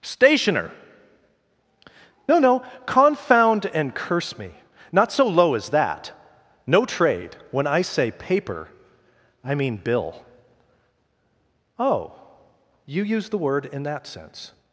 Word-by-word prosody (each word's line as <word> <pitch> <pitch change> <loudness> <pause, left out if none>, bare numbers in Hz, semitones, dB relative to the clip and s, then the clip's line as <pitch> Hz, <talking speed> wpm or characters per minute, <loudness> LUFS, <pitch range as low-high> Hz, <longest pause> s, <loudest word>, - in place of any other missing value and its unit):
'Stationer! 270 +2 +3 1.6
No, 330 +4 +5
no; 255 -3 +4 0.2
confound 255 -6 +4
and 155 -8 -3
curse 175 -1 -4
me! 95 -4 -14 0.4
Not 200 +6 +3
so 275 - +3
low 175 -5 +3
as - - -5
that. 150 +1 -1 0.5
No - - +4
trade. - - -2
When 140 +3 -1
I 155 +5 +1
say 150 -10 -2
paper, 185 - -5 0.7
I 140 +2 -4
mean 135 -5 -3
bill.' 115 +5 -4 1.5
'Oh, - - -1 0.7
you 170 +8 -4
use 215 -1 -3
the 210 - -3
word 140 -4 -2
in 140 -1 -10
that 145 -2 -8
sense. - - -16
175 Hz, 120 wpm, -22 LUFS, 140-230 Hz, 1.6 s, No